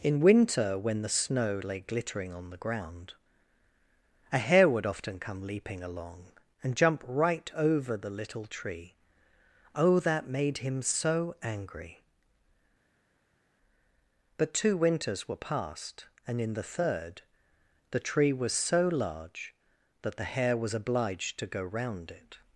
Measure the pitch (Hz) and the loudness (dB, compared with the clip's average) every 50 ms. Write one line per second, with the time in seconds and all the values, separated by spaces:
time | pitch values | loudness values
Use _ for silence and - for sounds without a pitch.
0 | - 147 147 143 151 185 214 233 233 226 - 127 110 98 95 95 101 113 110 107 | 2 2 2 8 8 10 10 10 8 6 4 0 0 0 0 0 0 0 0 0
1 | 107 107 - - - - 135 127 117 107 101 98 92 98 98 95 92 - 113 117 | -2 0 0 0 0 0 0 2 2 2 0 -2 -2 -4 -6 -6 -6 -4 -4 -4
2 | - - - 104 92 92 90 87 90 90 90 85 - 110 117 110 90 80 85 87 | -4 -4 -6 -6 -6 -6 -8 -10 -10 -12 -12 -8 -4 -4 -4 -4 -4 -8 -10 -14
3 | 87 - - _ _ _ _ _ _ _ _ _ _ _ _ _ _ _ _ _ | -14 -16 -18 _ _ _ _ _ _ _ _ _ _ _ _ _ _ _ _ _
4 | _ _ _ _ _ _ - 127 107 120 175 190 190 160 123 110 95 104 95 - | _ _ _ _ _ _ -2 -2 2 6 8 8 8 8 6 2 0 0 -2 -2
5 | - 110 95 92 - - 98 95 95 98 104 101 - - 98 92 90 90 87 87 | -8 -8 -8 -8 -8 -8 -8 -6 -6 -6 -6 -6 -6 -8 -8 -8 -8 -8 -8 -8
6 | 85 85 87 90 90 - _ - _ _ _ _ - 131 123 - 165 165 160 - | -10 -10 -14 -16 -18 -20 _ -20 _ _ _ _ -4 -4 2 4 4 4 4 0
7 | - - 127 143 156 175 170 160 - - - 160 156 156 160 147 131 123 113 101 | -6 -4 0 2 2 2 2 -2 -6 -10 -2 2 4 4 4 4 2 -2 -4 -4
8 | 110 104 101 101 107 - - 117 107 107 - - - 107 87 82 87 92 _ _ | -4 -6 -6 -6 -8 -8 -8 -10 -10 -8 -12 -8 -6 -6 -8 -8 -12 -18 _ _
9 | _ _ _ _ _ _ _ _ _ _ _ _ _ - - 143 156 180 180 180 | _ _ _ _ _ _ _ _ _ _ _ _ _ -10 0 4 6 6 6 6
10 | - 170 160 156 147 127 127 139 143 143 139 - 127 131 131 135 123 - - - | 4 2 0 0 -2 -2 -2 0 0 0 0 -2 -4 -2 -2 -2 -2 -2 -2 0
11 | - 160 160 165 170 170 - _ - 117 110 101 98 92 - 78 85 85 - - | 0 0 0 0 -2 -4 -6 _ -6 -6 -6 -6 -8 -10 -10 -12 -12 -14 -16 -20
12 | _ _ _ _ _ _ _ _ _ _ _ _ _ _ _ _ _ _ _ _ | _ _ _ _ _ _ _ _ _ _ _ _ _ _ _ _ _ _ _ _
13 | _ _ _ _ _ _ _ _ _ _ _ _ _ _ _ _ _ _ _ _ | _ _ _ _ _ _ _ _ _ _ _ _ _ _ _ _ _ _ _ _
14 | _ _ _ _ _ _ _ - 156 151 - - - 214 202 170 165 165 165 156 | _ _ _ _ _ _ _ -2 -2 0 0 0 2 2 4 4 4 4 4 2
15 | - - 101 - - - 107 - - - 151 131 92 78 73 - - - - - | 0 -4 -4 -4 -4 -8 -8 -8 -6 -4 -4 -2 -2 -4 -8 -12 -14 -14 -16 -18
16 | - - _ _ _ - 120 120 113 113 107 107 101 - - - 175 160 110 82 | -20 -20 _ _ _ -6 -2 -2 -2 -2 -2 -4 -6 -6 -4 -2 -2 -2 -2 -4
17 | 82 87 95 - _ _ _ _ _ _ _ _ _ _ _ _ _ _ - 123 | -6 -10 -14 -18 _ _ _ _ _ _ _ _ _ _ _ _ _ _ -6 -4
18 | - - - 151 147 143 139 127 127 110 - - - - 175 175 180 180 170 139 | -4 0 2 4 4 4 4 0 -2 -2 -2 -2 0 2 2 2 4 2 2 0
19 | 110 87 78 80 80 85 _ - - - _ _ _ _ _ _ _ _ _ _ | 0 -2 -4 -8 -12 -14 _ -14 -14 -14 _ _ _ _ _ _ _ _ _ _
20 | - 110 - - 113 - - 127 127 123 120 117 113 107 107 107 104 127 123 123 | -8 -8 -6 -4 -8 -4 -2 0 2 2 2 0 0 -2 -4 -2 -2 0 0 0
21 | 117 101 95 90 - - - - - 98 - 101 92 90 98 113 123 123 104 87 | 0 -2 -4 -6 -6 -8 -6 -8 -10 -6 -6 -6 -6 -4 -4 -4 -4 -4 -6 -8
22 | 82 82 87 92 - _ - - _ _ _ | -10 -12 -16 -18 -20 _ -20 -20 _ _ _